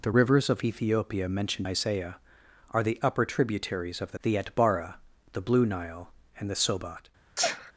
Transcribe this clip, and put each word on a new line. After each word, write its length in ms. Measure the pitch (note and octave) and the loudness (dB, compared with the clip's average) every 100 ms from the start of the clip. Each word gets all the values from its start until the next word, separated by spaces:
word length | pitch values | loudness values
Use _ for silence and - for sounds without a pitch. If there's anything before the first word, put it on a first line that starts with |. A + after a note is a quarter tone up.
The 100 | A2+ | 4
rivers 380 | A#2+ A#2+ C#3 C3 | 4 6 4 4
of 160 | A2+ | 0
Ethiopia 640 | A#2 - A2 A2 G#2+ G2 F#2 | 0 -2 0 0 0 -4 -2
mentioned 400 | G2 G2+ - | -2 -2 -4
Isaiah 560 | F#2+ F#2 A2 G2+ F2 F#2 _ - - - - | -4 -2 -2 -2 -4 -14 _ -20 -20 -20 -4
are 140 | A2+ | -2
the 140 | A2 A#2 | 0 0
upper 220 | C3+ - | 0 0
tributaries 760 | A#2 - A#2+ G2+ - F#2 F2 - | 0 2 0 0 -4 -4 -6 -6
of 120 | - | -8
the 60 | G#2+ | -4
The 160 | A2+ G#2 | 0 0
Atbara, 640 | G2 - A2+ F#2 E2+ - - _ _ | -2 4 4 4 -4 -14 -20 _ _
the 80 | G#2 | -8
Blue 240 | G2 B2 | 2 2
Nile 480 | A#2 F#2 E2+ E2 F2+ - _ - | 4 0 -8 -12 -16 -20 _ -10
and 100 | G2+ | -8
the 60 | |
Sobat. 540 | G2 - F#2+ F2 E2 - _ _ - - - - | -2 -2 -2 -6 -14 -20 _ _ -2 -2 -2 -14